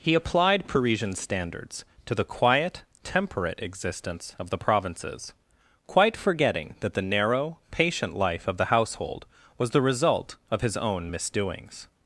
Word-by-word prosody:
He 160 -1 +4
applied 180 +3 +4
Parisian 115 -5 +1
standards 90 -2 -6 0.2
to - - -2
the - - 0
quiet, 135 +9 +3 0.2
temperate 180 - -2
existence 90 -1 -7
of 90 -1 -8
the - - -2
provinces, 100 -6 -2 0.5
quite 205 +4 +6
forgetting 160 -8 +1
that - - -4
the 100 - 0
narrow, 120 - +1
patient 170 +1 +1
life 95 -4 -1
of 95 - 0
the - - 0
household 115 -1 0 0.3
was 120 -1 -1
the 145 - +5
result 130 -2 +2
of - - -1
his 120 -5 0
own 95 -6 -3
misdoings. 90 +2 -5
115 Hz, 145 wpm, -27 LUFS, 95-160 Hz, 0.5 s, quite